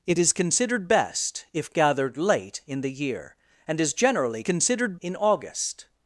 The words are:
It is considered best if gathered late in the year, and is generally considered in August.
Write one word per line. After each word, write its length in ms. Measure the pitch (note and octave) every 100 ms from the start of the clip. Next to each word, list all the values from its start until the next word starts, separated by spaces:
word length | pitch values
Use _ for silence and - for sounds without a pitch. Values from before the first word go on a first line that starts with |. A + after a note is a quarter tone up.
| -
It 100 | E3+
is 160 | E3+
considered 540 | - F3+ - B3 A#3+ F3+
best 580 | G#3+ F#2+ - - - -
if 180 | D#3+ D3
gathered 460 | E3+ D3+ C3+ C3+ B2+
late 440 | F#3+ D3+ G2 -
in 160 | - C3+
the 100 | C3+
year, 440 | C3+ C#3+ G#2 C3 _ _ _ -
and 120 | D#3+
is 140 | E3
generally 500 | - B3+ A3 B2 A2+
considered 540 | A2+ F3+ - B3 B3 F3
in 140 | F3 F#3
August. 720 | G#3 F#3 E2 - - - - _